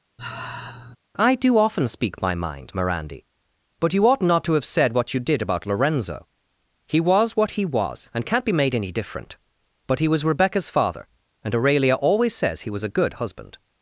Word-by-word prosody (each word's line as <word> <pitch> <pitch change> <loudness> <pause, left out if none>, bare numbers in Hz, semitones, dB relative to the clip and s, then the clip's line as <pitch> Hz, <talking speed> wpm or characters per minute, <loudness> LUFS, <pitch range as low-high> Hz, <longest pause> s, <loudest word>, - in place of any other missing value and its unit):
"I 240 +5 +5
do 255 -1 +2
often 215 - +2
speak 115 -3 -2
my 95 -1 -1
mind, 80 -6 -8
Mirandy; 90 -5 -4 0.6
but 165 +2 0
you 200 +3 +4
ought 265 +3 +4
not 175 -2 +2
to 170 - -1
have 150 -4 +2
said 125 - +2
what 120 0 -1
you 130 - 0
did 130 0 0
about 90 -3 -3
Lorenzo. 130 +4 -1 0.6
He 155 - +1
was 200 +7 +3
what 215 -1 +2
he 205 - -2
was, 150 -10 -3
and 115 0 -4
can't 240 +3 0
be 220 - +1
made 140 -7 +1
any 100 -6 -3
different; - - -8 0.5
but 130 +1 0
he 160 - +2
was 155 -1 +1
Rebecca's 185 +5 +2
father, - - -1 0.4
and - - -6
Aurelia 135 +2 +3
always 215 - +2
says - - -1
he - - -8
was 105 0 -5
a 110 - -2
good - - -1
husband." - - -9
145 Hz, 190 wpm, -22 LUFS, -, 0.6 s, I